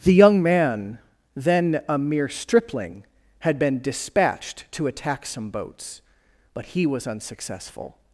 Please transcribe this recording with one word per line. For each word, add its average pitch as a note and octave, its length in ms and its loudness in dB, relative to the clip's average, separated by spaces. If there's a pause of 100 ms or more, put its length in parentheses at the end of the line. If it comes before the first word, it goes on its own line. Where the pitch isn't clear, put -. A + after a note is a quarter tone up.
The F#3 100 6
young G3+ 280 8
man, B2 560 2 (380)
then E3 520 2
a D3 120 0
mere D3 280 -2
stripling, G#2 760 -2 (340)
had D#3 200 -2
been C3+ 240 0
dispatched - 880 -2
to D3+ 160 -4
attack - 380 -6
some G#2+ 240 -10
boats, - 500 -12 (540)
but A#2 120 -10
he F3 200 0
was C3 200 -2
unsuccessful. - 920 -12 (160)